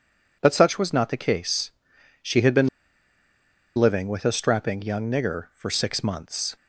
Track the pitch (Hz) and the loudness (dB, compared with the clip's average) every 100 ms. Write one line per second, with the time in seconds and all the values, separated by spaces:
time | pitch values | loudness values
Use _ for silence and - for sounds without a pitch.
0 | _ _ _ _ 147 - 170 - 190 139 | _ _ _ _ 0 4 4 4 -2 0
1 | 117 123 - 92 87 - - _ _ _ | 0 -2 -2 -2 -2 -6 -6 _ _ _
2 | _ _ - 123 123 127 135 _ _ _ | _ _ 0 4 4 4 2 _ _ _
3 | _ _ _ _ _ _ _ 120 117 98 | _ _ _ _ _ _ _ 4 4 4
4 | 98 101 120 - - 110 - 98 107 104 | -4 -2 -2 -2 0 0 -2 -6 -6 -4
5 | 110 131 117 85 - _ 98 - 104 - | -2 -2 -2 -6 -10 _ -6 -4 -4 -4
6 | 107 85 82 - - - | -4 -6 -10 -10 -10 -10